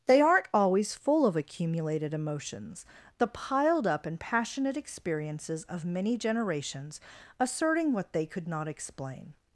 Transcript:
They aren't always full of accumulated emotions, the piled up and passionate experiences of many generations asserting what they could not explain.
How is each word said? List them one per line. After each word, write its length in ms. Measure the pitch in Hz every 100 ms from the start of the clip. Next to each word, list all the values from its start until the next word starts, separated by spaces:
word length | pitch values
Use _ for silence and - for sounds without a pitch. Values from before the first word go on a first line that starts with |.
| -
They 140 | 262
aren't 260 | 302 370 -
always 420 | 208 196 190 208
full 300 | - - 311
of 100 | 247
accumulated 760 | 160 - - 165 165 156 156 151
emotions, 720 | 156 151 147 - - 214 190 - - - _
the 100 | 240
piled 580 | - - 269 302 330
up 200 | 208 151
and 140 | 156 165
passionate 560 | - 233 226 - 269
experiences 880 | 277 - - 180 156 151 151 - 160
of 200 | - 175
many 320 | 175 175 202 240
generations 840 | 226 226 214 151 135 139 147 - - - - -
asserting 540 | 262 - 320 320 320
what 180 | 220 175
they 140 | 165
could 220 | 160 190 165
not 200 | 160 156
explain. 680 | 151 - - 135 131 - - _